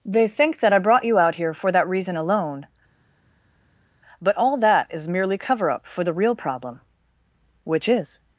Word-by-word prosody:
They 225 Hz, 0 st, +2 dB
think 295 Hz, +9 st, 0 dB
that 215 Hz, -3 st, +4 dB
I 200 Hz, -, +6 dB
brought 230 Hz, +5 st, +3 dB
you 230 Hz, -1 st, +2 dB
out 165 Hz, -1 st, +4 dB
here 165 Hz, 0 st, -4 dB
for 185 Hz, +4 st, -2 dB
that 180 Hz, -1 st, +3 dB
reason 185 Hz, -1 st, -4 dB
alone. 160 Hz, -5 st, -3 dB, 1.5 s
"But 200 Hz, +3 st, +1 dB
all 260 Hz, +4 st, +1 dB
that 215 Hz, -4 st, +3 dB
is 160 Hz, -1 st, -10 dB
merely 190 Hz, +2 st, -2 dB
cover 255 Hz, -3 st, -1 dB
up -, -, -6 dB
for 180 Hz, -, -5 dB
the 175 Hz, -1 st, -2 dB
real 220 Hz, +8 st, +1 dB
problem." 125 Hz, -, -8 dB, 0.8 s
"Which 160 Hz, +2 st, -2 dB
is?" 240 Hz, +2 st, -1 dB
190 Hz, 180 wpm, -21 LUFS, 165-225 Hz, 1.5 s, I